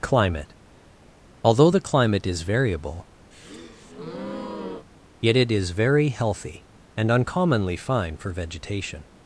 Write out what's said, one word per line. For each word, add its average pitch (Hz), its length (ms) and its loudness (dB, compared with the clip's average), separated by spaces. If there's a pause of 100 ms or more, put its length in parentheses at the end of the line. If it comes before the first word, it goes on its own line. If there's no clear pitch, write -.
Climate. 92 540 0 (880)
Although 123 280 6
the 185 100 2
climate 110 460 2
is 87 160 -4
variable, 87 680 -2 (2000)
yet 113 160 4
it 123 140 4
is 98 220 0
very 139 380 2
healthy, - 560 -4 (300)
and 110 140 0
uncommonly 120 640 2
fine 87 400 -4
for 98 160 -8
vegetation. 87 760 -8 (200)